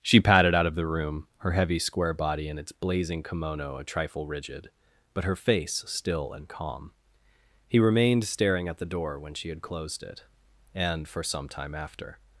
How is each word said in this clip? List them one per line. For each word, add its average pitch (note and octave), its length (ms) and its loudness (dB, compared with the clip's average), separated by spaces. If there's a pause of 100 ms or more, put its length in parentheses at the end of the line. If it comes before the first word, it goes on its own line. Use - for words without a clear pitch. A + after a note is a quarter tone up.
She - 180 8
padded F#2 360 8
out E2+ 100 4
of D#2+ 100 -2
the E2 100 -2
room, D#2 420 -2 (120)
her F#2 120 -2
heavy F2 280 2
square E2+ 340 -2
body D2+ 360 -2
in D2+ 80 -8
its D2 140 -12
blazing F2 520 -2
kimono D2+ 540 -6
a C#2 60 -10
trifle D2+ 420 -4
rigid, C#2+ 440 -10 (440)
but F2+ 120 -2
her F#2 100 0
face - 520 0
still D#2 460 -4
and D2+ 140 -14
calm. C#2+ 440 -10 (760)
He A#2+ 120 4
remained A2+ 460 6
staring F#2 420 0
at E2+ 120 -6
the F2+ 60 -6
door E2 340 -4
when D2+ 140 -10
she - 160 -8
had E2 120 -8
closed D#2+ 420 -8
it, - 200 -14 (500)
and E2 340 -2
for - 160 -6
some C#2+ 240 -6
time D2 280 -8
after. - 420 -10 (240)